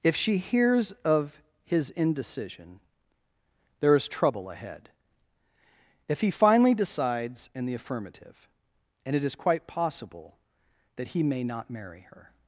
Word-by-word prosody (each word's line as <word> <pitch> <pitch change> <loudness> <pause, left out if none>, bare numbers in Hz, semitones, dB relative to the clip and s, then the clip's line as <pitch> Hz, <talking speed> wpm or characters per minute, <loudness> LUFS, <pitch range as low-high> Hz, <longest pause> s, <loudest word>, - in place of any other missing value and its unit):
If 165 -1 +4
she 210 +3 +2
hears 240 +2 +2
of 155 -1 +1 0.2
his 160 -6 -1
indecision 130 - -4 1.0
there 145 0 +6
is 140 - +1
trouble - - -1
ahead, - - -14 1.2
if 150 - -3
he 215 - +3
finally 230 +6 +6
decides 125 - -3
in 125 -1 -5
the 125 - -4
affirmative, 115 -4 -10 0.6
and 135 +2 -2
it 145 - 0
is 140 -2 -1
quite 165 +1 0
possible 165 -3 -6 0.6
that 125 0 -7
he 170 - -1
may 135 -4 -1
not 115 -1 -6
marry 95 -7 -13
her. - - -24
145 Hz, 135 wpm, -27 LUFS, 125-175 Hz, 1.2 s, there